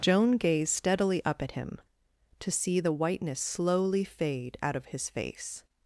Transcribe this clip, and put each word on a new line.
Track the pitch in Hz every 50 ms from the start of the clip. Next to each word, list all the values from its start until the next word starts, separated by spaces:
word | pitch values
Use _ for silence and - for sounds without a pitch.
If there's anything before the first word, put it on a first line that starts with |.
Joan | - 190 185 196 220 240 247
gazed | 226 - 170 160 156 156 156
steadily | - - - 180 190 185 202 190 185 175 -
up | 156 147 -
at | 143 135
him, | - 135 127 - - - _ _ _ _ _ _ _ _ _ _ _ _
to | - 196
see | - - - 185 180 180
the | 170 170 156
whiteness | 147 160 165 185 - - 160 131 -
slowly | - - - - 175 175 180 185 190 190 190 196 196
fade | - - - 165 151 139 127 123 123 - -
out | - 143 143
of | 131 -
his | - - 131 - -
face. | _ 120 85 64 - - - - - - _ _ _ _ _